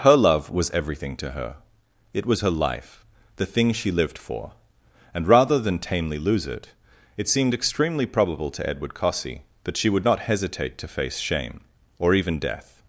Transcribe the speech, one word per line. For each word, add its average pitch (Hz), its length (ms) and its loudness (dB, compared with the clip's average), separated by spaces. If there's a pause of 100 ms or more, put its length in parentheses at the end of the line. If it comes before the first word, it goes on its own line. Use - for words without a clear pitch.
Her 143 160 8
love 80 320 4
was 87 220 0
everything 73 460 -4
to 69 140 -8
her, 67 260 -8 (540)
it 98 140 -4
was 113 160 2
her 104 80 2
life, 71 540 -2 (320)
the 98 100 0
thing 117 260 2
she 110 200 -2
lived 85 260 0
for, - 360 -10 (600)
and 85 140 -2
rather 131 320 6
than 104 180 0
tamely 82 400 -4
lose 82 300 0
it, 60 220 -10 (480)
it 104 120 -4
seemed 131 240 2
extremely 147 540 -2
probable 78 420 0
to - 180 -6
Edward 71 280 -6
Cossey 69 480 -2 (220)
that 90 120 -6
she 110 120 0
would 98 140 2
not 110 180 2
hesitate 92 580 -4
to - 80 -12
face - 320 -6
shame, 65 420 -6 (380)
or 87 160 4
even 87 240 2
death. - 380 -8 (140)